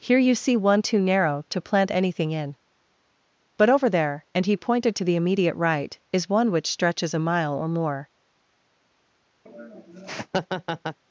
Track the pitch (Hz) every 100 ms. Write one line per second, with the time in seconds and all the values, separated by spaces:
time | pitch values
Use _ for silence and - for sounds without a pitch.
0 | - 254 254 240 - 240 196 202 - 208
1 | 185 190 165 143 - 180 - 196 190 185
2 | 185 175 156 156 143 143 _ _ _ _
3 | _ _ _ _ _ - 214 277 247 175
4 | 151 147 _ 185 185 208 - 240 233 202
5 | 180 175 175 196 170 - 170 156 139 -
6 | _ 185 175 202 240 170 - - 175 170
7 | 165 160 165 170 151 139 160 165 160 139
8 | 143 _ _ _ _ _ _ _ _ _
9 | _ _ _ _ - - 233 - - 175
10 | 190 - - 185 175 185 - 165 160 -
11 | _